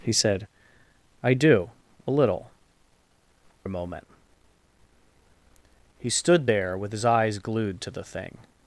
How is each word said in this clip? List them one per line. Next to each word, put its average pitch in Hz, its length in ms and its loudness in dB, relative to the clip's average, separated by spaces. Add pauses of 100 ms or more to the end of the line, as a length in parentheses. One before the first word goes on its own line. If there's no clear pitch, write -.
He 117 100 -4
said: 107 360 0 (760)
"I 123 100 4
do, 127 360 4 (380)
a 127 40 -4
little. 131 400 0 (1120)
A - 60 -10
moment." 87 360 -8 (1900)
He 123 120 -6
stood 165 380 2
there 95 320 0
with 104 140 -6
his 107 120 -6
eyes 113 340 2
glued 107 440 -4
to - 80 -10
the - 140 -12
thing. - 340 -12 (280)